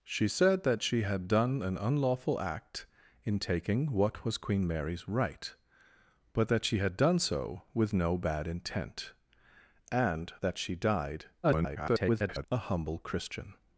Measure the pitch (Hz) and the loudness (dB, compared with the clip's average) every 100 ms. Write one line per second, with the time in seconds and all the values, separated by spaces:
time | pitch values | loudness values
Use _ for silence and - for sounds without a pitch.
0 | - - 104 - 185 190 139 113 - 120 | -8 0 0 6 4 6 2 0 0 0
1 | 101 98 90 107 120 135 92 92 107 147 | 0 -2 2 4 4 0 -2 0 0 2
2 | 131 127 - 131 90 78 _ - - _ | 2 0 0 -2 -2 -6 _ -14 -14 _
3 | - _ - 104 - 87 - 107 151 101 | -20 _ -2 -2 0 0 2 0 0 2
4 | 104 - 117 - - 98 90 80 76 85 | 0 0 -6 -4 -2 0 2 0 -2 -6
5 | - 110 101 - - - _ _ _ _ | -4 -2 -2 -4 -14 -16 _ _ _ _
6 | _ _ _ - 113 113 - 104 98 92 | _ _ _ -2 2 2 2 0 0 2
7 | 147 180 - 71 58 87 - 117 107 95 | 2 4 0 -2 -4 -8 -6 0 2 2
8 | 85 90 87 76 82 85 - - 71 - | 2 0 0 -2 -4 -6 -4 -6 -6 -10
9 | - - _ _ _ - - _ - 123 | -14 -16 _ _ _ -20 -20 _ -4 0
10 | 117 80 85 - 92 - - 90 110 101 | 2 0 -6 -4 -4 -4 -6 -2 0 0
11 | 71 78 - _ - 80 82 73 - 113 | -2 -8 -12 _ 2 2 0 -4 0 2
12 | 98 113 101 - - 123 - 90 78 82 | 2 2 0 -4 -4 -4 -2 -2 -2 -6
13 | - 87 - - 98 - _ | -4 -6 -6 -10 -12 -18 _